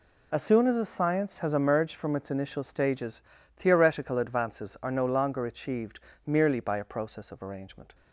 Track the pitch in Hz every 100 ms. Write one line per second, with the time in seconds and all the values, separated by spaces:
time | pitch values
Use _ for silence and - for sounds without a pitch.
0 | _ _ _ 151 - 220 254 233 214 -
1 | 175 185 202 - 160 147 143 147 165 -
2 | 151 147 - 139 139 - 131 - 139 131
3 | 117 - _ - _ _ 185 175 160 156
4 | 135 123 120 123 117 - 104 - 131 131
5 | 127 131 139 131 120 - - 127 107 -
6 | - - - 151 156 127 107 104 101 117
7 | 110 - - 101 95 98 95 - - -
8 | _